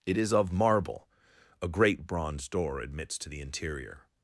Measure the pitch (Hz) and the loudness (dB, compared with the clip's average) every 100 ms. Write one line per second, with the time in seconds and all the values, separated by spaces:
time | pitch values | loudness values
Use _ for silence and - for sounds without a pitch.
0 | - 95 104 107 95 90 110 107 87 53 | 0 0 4 2 2 2 4 4 2 -8
1 | _ _ _ _ _ _ 90 85 107 - | _ _ _ _ _ _ -4 4 4 4
2 | 85 90 78 71 - 92 80 67 64 73 | -2 -2 -2 -4 -4 -2 -2 -4 -8 -8
3 | - - 78 73 69 - 82 71 57 - | -8 -10 -10 -10 -8 -6 -6 -8 -10 -16
4 | _ _ | _ _